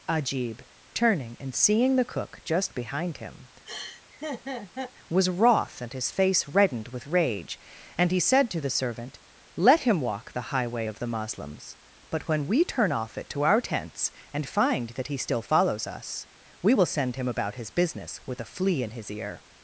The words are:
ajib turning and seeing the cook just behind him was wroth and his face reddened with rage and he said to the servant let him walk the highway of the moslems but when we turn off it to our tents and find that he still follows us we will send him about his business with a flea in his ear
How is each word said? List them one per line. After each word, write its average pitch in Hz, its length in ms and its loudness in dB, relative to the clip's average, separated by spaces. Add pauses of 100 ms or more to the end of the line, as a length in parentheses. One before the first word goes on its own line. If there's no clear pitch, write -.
ajib 131 520 0 (320)
turning 151 460 2
and 135 140 -6
seeing 247 420 4
the 254 100 4
cook - 380 -6
just 175 300 0
behind 139 440 -4
him 110 300 -12 (1600)
was 175 200 4
wroth 185 520 2
and 117 120 -8
his 131 160 -6
face 190 380 2
reddened 143 400 2
with 123 180 -8
rage 139 540 0 (380)
and 180 140 4
he 185 80 2
said 254 300 4
to 165 120 -2
the 139 80 -2
servant 120 500 -4 (380)
let 254 240 6
him 202 180 4
walk 113 320 -4
the - 240 -6
highway 120 320 0
of 107 140 -6
the 123 80 -2
moslems 107 680 -6 (360)
but 160 160 -4
when 151 180 2
we 240 180 4
turn 196 280 2
off 113 260 -4
it - 120 -8
to 143 120 -2
our 175 180 4
tents 160 540 -4 (220)
and 147 120 -2
find 135 440 0
that 123 180 -6
he 143 80 -2
still 127 260 -2
follows 156 460 2
us - 400 -10 (340)
we 254 120 6
will 208 160 6
send 127 280 -2
him 127 120 -2
about 113 260 -2
his - 160 -10
business 160 560 -2
with 127 160 -6
a 113 40 -6
flea 180 360 0
in 107 100 -2
his 113 200 -10
ear 104 320 -6 (200)